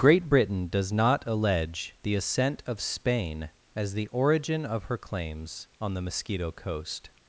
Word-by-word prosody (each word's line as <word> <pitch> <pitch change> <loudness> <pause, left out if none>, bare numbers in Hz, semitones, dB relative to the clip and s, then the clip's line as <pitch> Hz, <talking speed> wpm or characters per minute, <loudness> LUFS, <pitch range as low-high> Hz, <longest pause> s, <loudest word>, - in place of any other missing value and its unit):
Great 155 +4 +8
Britain 100 - +4
does 100 +2 0
not 120 +6 +4
allege 95 -7 0
the 105 0 +1
assent 130 +8 +1
of 120 -5 -4
Spain 85 -10 -1 0.3
as 105 -2 -2
the 105 +1 -3
origin 155 +4 +3
of 115 -7 -3
her 120 - -2
claims 80 -7 -7
on 100 -3 -2
the 90 - -3
Mosquito 90 -1 -3
Coast. 75 0 -7
105 Hz, 155 wpm, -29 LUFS, 90-125 Hz, 0.3 s, Great